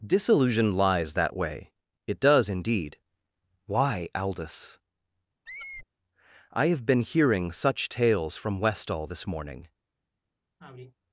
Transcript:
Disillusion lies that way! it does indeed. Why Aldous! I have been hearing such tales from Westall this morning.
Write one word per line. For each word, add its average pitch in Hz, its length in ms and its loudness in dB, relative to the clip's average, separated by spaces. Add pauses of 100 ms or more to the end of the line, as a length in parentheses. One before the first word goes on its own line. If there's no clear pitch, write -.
Disillusion 123 680 4
lies 90 400 2
that 85 220 0
way! 80 340 -6 (380)
it 104 120 -4
does 131 300 4
indeed. 90 480 -2 (680)
Why 107 480 -2
Aldous! 92 640 -6 (1700)
I 131 140 0
have 160 180 0
been 123 160 4
hearing 110 520 2
such - 360 -2
tales 104 480 0
from 101 240 -4
Westall 92 460 -2
this 85 240 -8
morning. 76 400 -10 (1400)